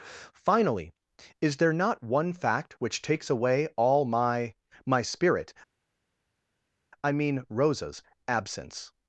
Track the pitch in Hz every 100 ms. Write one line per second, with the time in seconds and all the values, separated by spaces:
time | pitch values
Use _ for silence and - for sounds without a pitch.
0 | - - - _ - 214 196 104 80 _
1 | _ _ - _ 156 139 165 160 202 214
2 | 117 135 175 175 123 117 - - 117 -
3 | - 156 - 127 123 131 156 - 123 139
4 | 131 117 120 120 120 _ _ - - 127
5 | 110 - 175 104 - - - _ _ _
6 | _ _ _ _ _ _ _ _ _ -
7 | 143 143 147 135 127 107 151 143 73 -
8 | _ _ - 117 101 - 71 - - _